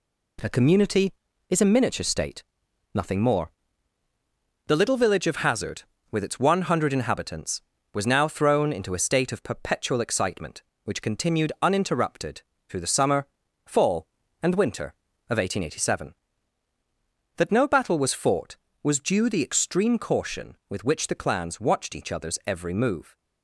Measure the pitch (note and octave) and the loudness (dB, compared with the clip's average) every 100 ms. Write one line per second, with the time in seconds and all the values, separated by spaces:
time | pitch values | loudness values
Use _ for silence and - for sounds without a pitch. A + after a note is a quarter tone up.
0 | _ _ _ - - - C3 F#3+ G3+ G3 | _ _ _ -8 -2 2 6 6 4 2
1 | F#3+ _ _ _ _ F#3 G3+ A#3 A#3 - | 2 _ _ _ _ 2 4 4 2 -2
2 | F2+ - D2 - _ _ _ _ _ G#2 | -4 -2 -4 -6 _ _ _ _ _ -6
3 | - F#2+ A#2+ G2 D#2+ _ _ _ _ _ | -2 0 2 0 -2 _ _ _ _ _
4 | _ _ _ _ _ _ - D#3 G#3 C4 | _ _ _ _ _ _ -2 2 2 2
5 | A#3 G3 E3 C#3+ D3+ A2+ D#2+ D2 _ _ | 4 2 0 0 -2 0 -6 -10 _ _
6 | _ A2 F#2+ - C3 F3+ E3 E3 D3+ C3+ | _ -4 -4 0 2 2 2 0 2 0
7 | A#2 G#2 - D#2+ - - _ _ _ G#2 | 0 -4 -4 -10 -8 -10 _ _ _ -2
8 | G#2+ C3+ D3+ - D3 D3 D3+ G#2 G2 F2+ | 2 2 2 2 2 4 2 -2 -4 -4
9 | - C3+ B2+ G#2+ - - - - - B2 | 2 2 0 -6 -8 -10 -4 -4 -2 -2
10 | A2+ - F#2+ - D2+ - _ _ - G2+ | -2 -2 -2 -4 -14 -16 _ _ -8 -6
11 | A#2 G#2+ E3+ D#3+ D#3 - E3 G3 F#3+ C3+ | -4 -2 0 2 0 0 0 2 0 0
12 | G#2+ - D#2 D2 _ _ _ F#2+ E2+ - | -2 -4 -12 -12 _ _ _ -8 -2 0
13 | C#3 C#3+ C#3 _ _ _ - A#3 C3+ E2 | 2 2 -2 _ _ _ -2 2 2 0
14 | - _ _ _ E3 F3+ D#3 - C#2 _ | -8 _ _ _ 0 2 0 -2 -10 _
15 | _ _ _ G#2+ F#2+ G#2 D#2 - - F#2+ | _ _ _ -2 -2 -4 -6 -4 -2 -2
16 | D2 _ _ _ _ _ _ _ _ _ | -6 _ _ _ _ _ _ _ _ _
17 | _ _ _ - E3+ A3 C#4 C#4 - E3 | _ _ _ -4 2 2 4 2 2 0
18 | C3+ - C3 F2+ - - _ _ D3 C#3+ | 0 0 0 0 -4 -20 _ _ -2 -2
19 | - G3 A#3 G3+ A#2+ - - F3 A3 A#3 | 0 0 2 0 0 -2 0 0 2 0
20 | - B2+ - - - - _ G2+ A2+ D#3 | 0 -2 0 -10 -12 -18 _ -4 -2 -2
21 | - F3+ D3 G2+ E2+ - A#2+ F#3+ - D2+ | -2 -4 -2 -2 -4 -4 0 0 -4 -12
22 | - E2+ D#2+ - - E2+ F2 F#2 B2 E2 | -8 -8 -6 -6 -6 -6 -2 0 0 -2
23 | - _ _ _ | -8 _ _ _